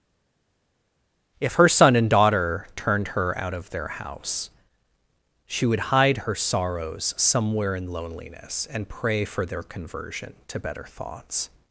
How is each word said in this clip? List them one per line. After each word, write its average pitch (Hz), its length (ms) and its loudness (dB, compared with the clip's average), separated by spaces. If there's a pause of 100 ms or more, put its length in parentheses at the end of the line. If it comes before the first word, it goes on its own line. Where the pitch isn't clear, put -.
(1400)
If 131 140 -2
her 175 140 8
son 139 280 8
and 117 120 4
daughter 101 680 4
turned 101 320 0
her 90 300 -2
out 92 160 -4
of 87 160 -10
their 76 180 -6
house, - 640 -8 (960)
she - 200 -2
would 113 140 2
hide 135 400 4
her - 160 -4
sorrows 90 840 -2
somewhere 107 600 0
in 90 120 -6
loneliness 82 840 -8
and 107 180 -6
pray 107 360 -2
for 98 220 -4
their 85 160 -6
conversion - 720 -10 (140)
to 110 120 -6
better - 280 -8
thoughts. - 600 -10 (200)